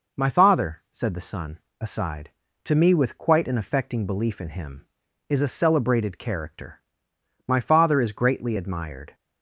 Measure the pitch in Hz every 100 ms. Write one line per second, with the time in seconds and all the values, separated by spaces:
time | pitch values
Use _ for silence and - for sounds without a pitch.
0 | _ - 135 180 196 160 85 78 _ -
1 | 117 87 - 95 76 80 _ _ 113 -
2 | 87 76 76 _ _ _ - 151 175 175
3 | 127 - - 160 - 123 - 139 - 117
4 | 98 98 117 - 85 82 73 67 _ _
5 | _ _ _ 135 143 - 165 160 120 120
6 | 104 - 123 90 78 - 65 - _ _
7 | _ _ _ _ - 127 - 156 165 143
8 | 117 - 123 - 120 104 92 87 80 67
9 | 71 _ _ _